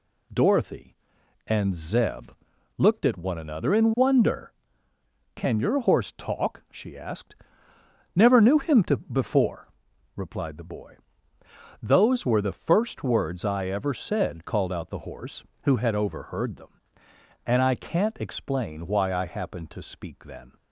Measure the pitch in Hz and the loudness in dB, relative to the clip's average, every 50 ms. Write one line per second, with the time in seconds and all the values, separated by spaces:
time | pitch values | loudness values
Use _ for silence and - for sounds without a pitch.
0 | _ _ _ _ _ _ - - 135 185 202 165 - - - - - - _ _ | _ _ _ _ _ _ 0 2 2 4 4 2 0 -2 -12 -14 -14 -20 _ _
1 | _ _ _ _ _ _ _ _ _ - 110 107 101 98 92 85 80 80 101 120 | _ _ _ _ _ _ _ _ _ -2 0 2 2 0 -2 -4 -4 0 0 2
2 | 117 80 58 62 62 64 - _ _ _ _ _ _ _ _ - 123 208 220 _ | 2 0 -2 -6 -14 -16 -20 _ _ _ _ _ _ _ _ 2 2 2 2 _
3 | - 131 98 87 82 92 87 82 80 78 78 80 92 131 190 220 220 226 220 240 | -2 -2 -2 0 -4 -4 -4 -4 -6 -8 -8 -4 -2 0 2 2 2 2 2 2
4 | 254 269 269 262 202 123 76 62 - - _ _ _ _ _ _ _ _ _ _ | 2 4 4 4 4 2 0 -2 -8 -18 _ _ _ _ _ _ _ _ _ _
5 | _ _ _ _ _ _ _ - - 139 113 107 113 180 262 285 226 - 175 127 | _ _ _ _ _ _ _ -4 -2 0 0 0 0 0 0 0 2 2 2 2
6 | 101 - _ - - - 104 - 143 214 _ - _ _ - - - 92 71 69 | 0 -4 _ -12 -8 -6 -4 -2 -2 -4 _ -10 _ _ -20 -16 -14 -14 -12 -10
7 | 76 90 160 - - _ - _ - _ _ _ _ _ _ _ _ _ _ _ | -10 -10 -10 -10 -12 _ -20 _ -20 _ _ _ _ _ _ _ _ _ _ _
8 | _ _ _ 165 214 247 254 240 208 233 302 294 - - 302 226 - - 143 110 | _ _ _ 6 6 8 8 8 8 6 6 4 2 4 4 4 6 4 0 0
9 | - - 117 135 120 - - 143 120 - 78 - - _ _ _ _ _ _ _ | 0 -4 -4 -4 -4 2 2 2 2 2 -2 -10 -20 _ _ _ _ _ _ _
10 | _ _ _ 98 95 - - 104 85 80 78 78 80 90 82 73 64 - - _ | _ _ _ -10 -10 -6 -6 -6 -6 -6 -8 -12 -12 -12 -12 -14 -14 -18 -20 _
11 | _ _ _ _ _ _ _ _ _ _ - - - - - - - 104 131 170 | _ _ _ _ _ _ _ _ _ _ -20 -20 -20 -20 -18 -14 0 4 4 6
12 | 202 247 262 233 - 131 113 107 98 98 92 _ _ - 165 208 240 - - - | 6 4 2 0 2 2 2 2 2 0 -6 _ _ 4 4 4 4 0 -8 -6
13 | - 123 120 107 87 80 85 85 - 104 101 98 95 92 95 101 107 143 135 - | -2 2 2 2 2 0 -4 -2 -2 -2 -2 0 -2 -2 -4 -2 -2 -4 -4 -4
14 | - - 202 220 180 - 76 82 - - - 107 95 90 92 85 82 _ - 90 | -6 -4 -2 0 0 -2 -2 -8 -8 -2 0 0 0 0 -2 -4 -6 _ -8 -10
15 | - 95 76 64 - - - - - _ _ _ _ 143 135 107 113 120 101 104 | -8 -10 -10 -10 -12 -12 -14 -16 -20 _ _ _ _ 0 0 2 0 0 0 0
16 | 107 98 82 73 67 - - 92 120 123 87 - 78 - _ _ _ _ _ _ | -2 -2 -4 -8 -10 -6 -6 -4 -4 -4 -6 -12 -16 -20 _ _ _ _ _ _
17 | _ _ _ _ _ _ _ _ _ - 120 123 131 131 127 - - - - 170 | _ _ _ _ _ _ _ _ _ 0 0 2 2 0 0 -2 -6 -4 -2 -2
18 | 202 220 - - 110 - - - - - 135 135 117 80 78 78 82 82 104 101 | -2 -2 -4 -6 -8 -8 -8 -14 -6 -4 -4 -2 -2 -4 -6 -10 -6 -2 0 0
19 | 95 95 92 90 92 - - 107 92 - - 90 85 - - - 82 - - _ | 0 0 0 -2 -4 -4 -4 -8 -8 -6 -8 -10 -10 -10 -12 -14 -14 -14 -14 _
20 | - 85 73 _ - 76 69 64 62 64 _ _ _ _ | -12 -14 -12 _ -16 -14 -14 -14 -16 -20 _ _ _ _